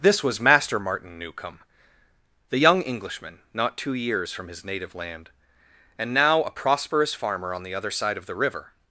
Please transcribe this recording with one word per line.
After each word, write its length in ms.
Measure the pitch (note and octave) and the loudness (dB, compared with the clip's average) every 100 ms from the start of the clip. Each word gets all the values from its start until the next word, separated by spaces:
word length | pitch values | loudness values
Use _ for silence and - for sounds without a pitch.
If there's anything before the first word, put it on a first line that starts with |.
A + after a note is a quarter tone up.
This 220 | E3+ G3+ | 6 4
was 180 | C3+ G#2+ | 0 2
Master 380 | B2 D3 - G#2+ | 6 6 4 -4
Martin 400 | G2 F#2+ F2+ E2+ | -2 -4 -6 -12
Newcombe, 400 | E2+ - F2 E2+ _ _ _ _ _ _ _ _ _ | -12 -10 -14 -14 _ _ _ _ _ _ _ _ _
the 80 | C3 | 6
young 240 | D#3 F#3 | 6 6
Englishman, 600 | B2+ A#2+ F#2+ - E2 E2+ _ | 0 -6 -8 -10 -12 -18 _
not 240 | A2+ A#2 - | -2 -2 -2
two 160 | C#3+ | -6
years 400 | B2+ A#2 G#2 F2 | -4 -2 -2 -4
from 140 | - F2+ | -8 -12
his 180 | F2 | -12
native 300 | G2 G2 F2+ | -8 -8 -8
land, 340 | F2 E2+ E2 E2 _ _ _ _ _ _ | -10 -10 -10 -16 _ _ _ _ _ _
and 160 | - A#2 | -8 -2
now 300 | B2+ D3+ D#3+ | 2 4 4
a 80 | - | 0
prosperous 640 | - C3+ C#3 - D3+ D3+ | -2 0 0 0 0 0
farmer 400 | - A2 F#2+ F2+ | -2 -4 -4 -4
on 80 | F2+ | -8
the 140 | F#2 | -6
other 160 | F#2+ G2+ | -6 -6
side 260 | - G#2+ G2+ | -4 -4 -4
of 80 | |
the 80 | F#2+ | -8
river. 400 | F#2 C3+ F2 - _ _ | -2 -2 -4 -16 _ _